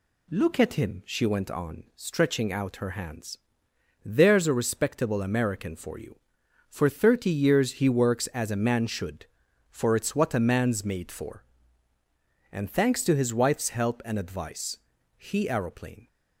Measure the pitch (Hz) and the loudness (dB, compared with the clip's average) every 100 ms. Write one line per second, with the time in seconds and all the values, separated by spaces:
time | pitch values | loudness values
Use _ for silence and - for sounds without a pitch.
0 | _ _ _ 170 330 - 226 - 104 92 | _ _ _ 0 0 2 2 2 -4 -4
1 | - - 113 101 95 - 85 80 - _ | -10 -2 0 0 -2 -6 -8 -12 -16 _
2 | - - 165 - 107 98 98 - 95 98 | -10 -2 0 0 -2 -2 -6 -6 -8 -8
3 | 85 71 - - _ _ _ _ _ _ | -10 -12 -16 -18 _ _ _ _ _ _
4 | - 110 185 208 160 123 120 - 147 - | -4 6 6 6 2 0 -2 -2 -4 -2
5 | 113 104 95 113 110 92 87 80 - 76 | -2 -2 0 0 0 -2 -10 -10 -12 -12
6 | 76 - _ _ _ _ _ - 147 - | -14 -20 _ _ _ _ _ 0 0 4
7 | 214 247 190 151 139 139 127 - 135 120 | 4 4 0 2 6 6 4 2 2 4
8 | 120 120 - 123 107 101 113 120 113 - | 2 2 -4 -4 -2 0 2 2 -2 -4
9 | 87 73 - _ _ _ _ - 117 110 | -8 -10 -20 _ _ _ _ -2 0 2
10 | - 139 156 127 117 123 123 110 101 95 | 0 -2 0 2 2 2 2 -2 -4 -6
11 | 85 - 76 - _ _ _ _ _ _ | -8 -12 -12 -12 _ _ _ _ _ _
12 | _ _ _ _ _ 98 101 - 233 240 | _ _ _ _ _ -8 -4 0 2 2
13 | - 147 123 113 131 147 - 117 117 117 | 2 2 2 2 2 2 -4 -2 -2 -2
14 | 117 107 90 92 78 - - - _ _ | -6 -4 -4 -8 -10 -10 -10 -12 _ _
15 | _ _ - 202 208 117 85 - 82 - | _ _ -4 -4 -2 -4 -4 -10 -16 -16
16 | - _ _ _ | -20 _ _ _